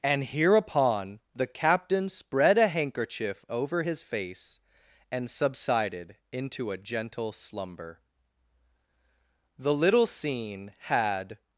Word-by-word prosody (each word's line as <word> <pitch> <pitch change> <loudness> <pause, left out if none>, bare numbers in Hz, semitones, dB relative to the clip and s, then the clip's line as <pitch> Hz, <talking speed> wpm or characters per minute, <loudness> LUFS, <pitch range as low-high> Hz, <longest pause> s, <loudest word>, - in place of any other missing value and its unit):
And 140 0 +2
hereupon 140 - +2 0.2
the 130 - -1
Captain 180 +6 +1
spread 185 0 +3
a 225 -1 +7
handkerchief 140 - -4
over 145 +8 -2
his 165 -2 -2
face 90 -2 -6 0.5
and 125 -1 -4
subsided 110 - 0 0.2
into 125 -3 -5
a 95 - -5
gentle 110 +2 -6
slumber. 90 -6 -7 1.6
The 145 +2 +1
little 195 +11 +5
scene 110 - -1
had 95 -2 -1
130 Hz, 105 wpm, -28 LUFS, 105-160 Hz, 1.6 s, a